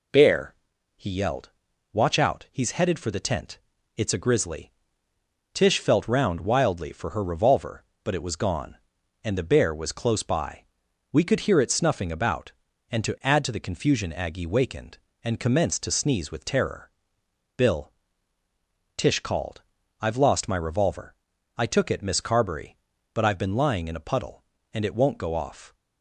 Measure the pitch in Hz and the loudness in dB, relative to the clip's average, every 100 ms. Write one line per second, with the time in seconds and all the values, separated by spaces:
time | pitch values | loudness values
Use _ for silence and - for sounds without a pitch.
0 | _ 135 139 78 69 _ _ _ _ _ | _ 8 8 6 -4 _ _ _ _ _
1 | 104 92 95 65 - _ _ _ _ 101 | -6 -2 -2 -4 -12 _ _ _ _ 0
2 | 143 - 123 - - - 120 - 175 165 | 2 2 0 -2 -10 -4 -4 0 0 0
3 | 117 95 - 107 - - _ _ _ - | -4 -4 -2 -4 -4 -20 _ _ _ -4
4 | 104 98 120 117 87 76 - _ _ _ | -2 0 2 2 0 -8 -12 _ _ _
5 | _ _ _ _ _ - 190 - - 110 | _ _ _ _ _ 2 2 2 2 2
6 | 90 127 117 87 92 127 120 87 76 - | 2 0 0 -2 0 2 2 0 -8 -8
7 | 85 110 92 82 113 135 - - _ _ | -6 -4 -4 2 4 4 0 -16 _ _
8 | - 92 87 - 104 80 62 - _ _ | -6 -4 -6 -4 -2 -2 -6 -16 _ _
9 | _ _ 117 92 85 147 92 78 80 - | _ _ -4 -4 2 4 4 -2 -8 -4
10 | 120 110 - 85 71 - _ _ _ _ | -2 -2 -2 -4 -4 -12 _ _ _ _
11 | _ 139 175 220 - 175 117 - 165 - | _ 0 2 0 4 4 4 2 0 0
12 | 90 82 117 69 - _ _ _ _ 113 | -4 -2 -2 -2 -8 _ _ _ _ -4
13 | 107 - 135 147 135 101 - 87 147 131 | -4 -4 2 2 0 -6 -6 -2 0 0
14 | 92 82 87 87 82 110 135 71 62 - | -2 -4 -6 -4 -2 0 -2 -6 -16 -20
15 | _ _ 117 113 120 127 135 - - - | _ _ -6 -2 2 2 2 -2 -4 -2
16 | 147 113 78 76 - 135 87 - - _ | 0 -2 -4 -10 -4 -2 -2 -4 -16 _
17 | _ _ _ _ _ - 123 78 - _ | _ _ _ _ _ 0 2 2 -6 _
18 | _ _ _ _ _ _ _ _ _ - | _ _ _ _ _ _ _ _ _ 0
19 | 151 - - 85 - - _ _ _ _ | 0 0 -4 -4 -6 -14 _ _ _ _
20 | 110 117 139 95 - 92 82 85 98 82 | -4 2 4 4 0 -2 -2 0 0 -2
21 | - _ _ _ _ - 117 208 190 - | -16 _ _ _ _ -4 0 0 0 -4
22 | 98 90 - 117 104 76 - _ _ _ | -2 -4 2 2 2 -4 -10 _ _ _
23 | _ - 107 92 98 104 147 101 82 82 | _ 0 0 0 -2 0 0 0 -4 -8
24 | - 131 60 - _ _ _ 113 104 110 | -4 -4 -4 -16 _ _ _ -4 -4 0
25 | 139 - 87 80 67 - - _ _ _ | 0 0 -4 -4 -6 -12 -20 _ _ _